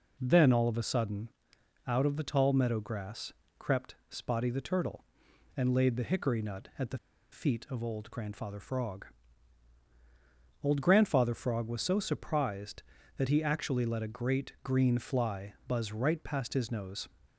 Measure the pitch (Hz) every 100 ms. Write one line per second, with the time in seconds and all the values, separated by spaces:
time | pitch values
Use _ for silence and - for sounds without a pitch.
0 | _ _ 127 170 143 120 120 113 113 123
1 | 107 101 110 _ _ _ _ _ - 123
2 | 143 143 147 143 135 135 123 113 104 107
3 | 95 107 - - _ _ - 131 - -
4 | _ - - 117 123 127 - 185 123 -
5 | _ _ _ _ _ - 127 123 131 120
6 | 113 - 139 117 107 98 - - 131 127
7 | _ _ _ - 139 117 - 123 117 110
8 | 104 - 107 104 104 101 - 131 117 98
9 | - _ _ _ _ _ - _ _ _
10 | - _ _ _ _ _ 143 147 170 202
11 | 214 135 120 117 127 117 113 120 - 196
12 | - 143 - 151 127 98 104 - - -
13 | - - 131 147 156 147 - 127 117 113
14 | 110 110 120 135 - - - 131 127 120
15 | - 127 117 98 98 - - 120 107 107
16 | 135 165 - 143 127 139 110 113 95 98
17 | - _ _